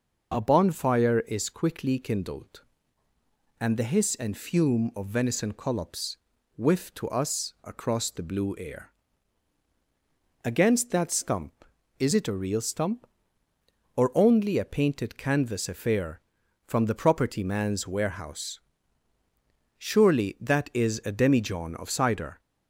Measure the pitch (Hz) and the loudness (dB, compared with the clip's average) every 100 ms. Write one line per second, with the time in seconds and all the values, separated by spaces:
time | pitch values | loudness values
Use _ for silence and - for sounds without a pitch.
0 | _ _ _ 123 107 151 190 156 135 120 | _ _ _ -2 4 6 6 2 2 4
1 | 120 117 - 107 - - 165 - 135 131 | 4 2 0 -6 -6 -2 -2 -2 -2 -2
2 | - 107 87 69 - - _ _ _ _ | -2 -4 -4 -10 -14 -20 _ _ _ _
3 | _ _ _ _ _ _ 117 113 117 190 | _ _ _ _ _ _ -2 0 2 2
4 | 208 - 113 101 - 170 151 117 113 101 | 0 -2 -6 -6 -2 2 4 2 0 -4
5 | 98 117 123 - 107 - 135 117 82 - | -4 0 0 -2 -6 -6 -4 -4 -6 -8
6 | - - _ _ _ - 123 180 - - | -10 -10 _ _ _ -2 0 0 -2 -10
7 | - 120 147 - - _ - - - 113 | -4 -4 -4 -4 -8 _ -18 -8 -4 -2
8 | - - 85 95 98 98 85 - - _ | -4 -8 -6 -4 -4 -6 -10 -12 -18 _
9 | _ _ _ _ _ _ _ _ _ _ | _ _ _ _ _ _ _ _ _ _
10 | _ _ _ _ 120 117 208 240 - 175 | _ _ _ _ -2 4 4 4 2 -2
11 | 165 - - 101 76 _ - _ _ _ | 0 -4 -2 -4 -4 _ -20 _ _ _
12 | 135 202 - 98 95 107 - - 165 240 | 0 2 0 -4 -2 -2 -2 -4 -4 -4
13 | - _ _ _ _ _ _ _ _ - | -10 _ _ _ _ _ _ _ _ 0
14 | 127 156 214 226 208 147 95 - 143 - | 2 6 6 6 2 -2 -2 0 0 0
15 | 113 - 135 143 120 101 - 90 120 107 | -8 -6 -2 0 0 -4 -6 -4 0 0
16 | 82 80 _ _ _ _ _ 120 110 110 | -2 -10 _ _ _ _ _ 0 0 2
17 | 160 160 127 - 92 104 104 101 - 95 | 2 2 -2 -2 -4 -2 -2 -2 -4 -2
18 | 104 85 78 80 - - _ _ _ _ | -4 -4 -12 -12 -12 -14 _ _ _ _
19 | _ _ _ _ _ _ _ _ - 208 | _ _ _ _ _ _ _ _ 0 6
20 | 214 135 98 - 117 143 - 123 113 110 | 6 6 0 -4 0 0 0 0 0 -2
21 | 110 104 131 131 107 92 82 80 90 - | -6 2 4 4 2 -6 -6 -8 -8 0
22 | 127 107 73 - _ _ | 0 0 -6 -12 _ _